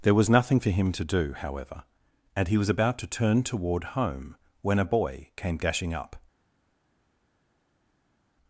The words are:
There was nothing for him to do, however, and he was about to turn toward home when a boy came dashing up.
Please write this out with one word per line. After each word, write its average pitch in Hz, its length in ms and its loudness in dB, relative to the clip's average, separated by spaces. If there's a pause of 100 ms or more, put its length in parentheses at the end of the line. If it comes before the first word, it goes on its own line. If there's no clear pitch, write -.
There 104 120 6
was 110 160 6
nothing 123 280 4
for 110 120 2
him 92 220 2
to 85 120 -4
do, 78 280 0
however, 69 500 -10 (520)
and 98 120 0
he 107 100 2
was 101 120 2
about 110 300 0
to - 80 -10
turn 117 360 2
toward 87 400 -2 (100)
home 71 420 -4 (260)
when 101 180 2
a 92 120 0
boy 69 440 -2
came 85 220 -4
dashing 82 360 -2
up. - 280 -10 (2250)